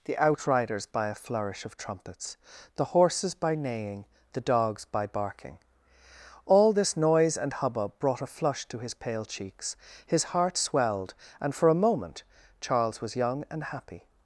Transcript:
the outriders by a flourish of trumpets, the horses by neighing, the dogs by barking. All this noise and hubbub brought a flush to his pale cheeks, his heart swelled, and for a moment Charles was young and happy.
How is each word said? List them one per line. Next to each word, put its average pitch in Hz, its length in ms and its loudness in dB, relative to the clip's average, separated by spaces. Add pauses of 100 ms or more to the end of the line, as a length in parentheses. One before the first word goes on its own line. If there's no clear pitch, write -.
the 147 120 -4
outriders 127 680 2
by 110 220 -2
a 104 80 -4
flourish 104 500 -6
of 110 120 -12
trumpets, - 600 -12 (380)
the 143 100 0
horses 175 500 2
by 160 200 -2
neighing, 110 500 -6 (280)
the 131 80 -4
dogs 113 440 2
by 104 200 -2
barking. 101 520 -8 (880)
All 208 280 8
this 196 240 0
noise 160 400 4
and 139 160 -4
hubbub 120 460 -2
brought 131 220 0
a 135 60 -6
flush - 400 -4
to 120 120 -10
his 117 140 -10
pale 113 320 -6
cheeks, - 500 -10 (300)
his 160 200 2
heart 180 320 0
swelled, 104 560 0 (260)
and 143 140 -4
for 165 160 6
a 160 60 6
moment 170 480 0 (360)
Charles 117 420 0
was 113 140 -8
young 123 340 -2
and 156 160 -8
happy. - 400 -12 (200)